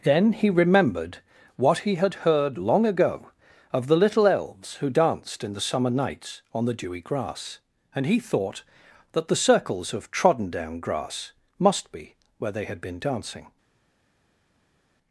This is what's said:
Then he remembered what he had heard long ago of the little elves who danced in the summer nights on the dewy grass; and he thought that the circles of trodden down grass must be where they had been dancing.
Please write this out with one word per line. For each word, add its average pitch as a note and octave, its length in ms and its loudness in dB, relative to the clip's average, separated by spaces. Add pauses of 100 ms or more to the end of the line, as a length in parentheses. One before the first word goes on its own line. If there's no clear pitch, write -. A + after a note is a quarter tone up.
Then F3+ 300 4
he G#3 160 0
remembered E3+ 680 2 (380)
what C#3 220 2
he G3+ 160 -2
had F3+ 300 -2
heard D3 320 2
long F3 300 2
ago D#3+ 440 0 (400)
of B2+ 140 -2
the D#3 120 4
little G#3 300 4
elves - 480 -2
who C#3+ 140 -4
danced D3+ 540 0
in G#2 100 -6
the G2+ 80 -8
summer B2+ 300 0
nights B2 500 -6 (120)
on A#2 120 -2
the A#2+ 80 -2
dewy F2+ 280 -8
grass; - 580 -8 (340)
and C3+ 140 -2
he A3 120 2
thought - 440 -4 (480)
that E3 160 -4
the - 80 0
circles A#2 580 0
of G#2+ 160 -8
trodden B2 400 2
down E2 300 -8
grass D#2+ 540 -8 (260)
must F#3 320 0
be - 240 -16 (240)
where G#2+ 120 -4
they G2+ 140 -6
had G2 160 -10
been F2+ 160 -8
dancing. A#2 540 -8 (1600)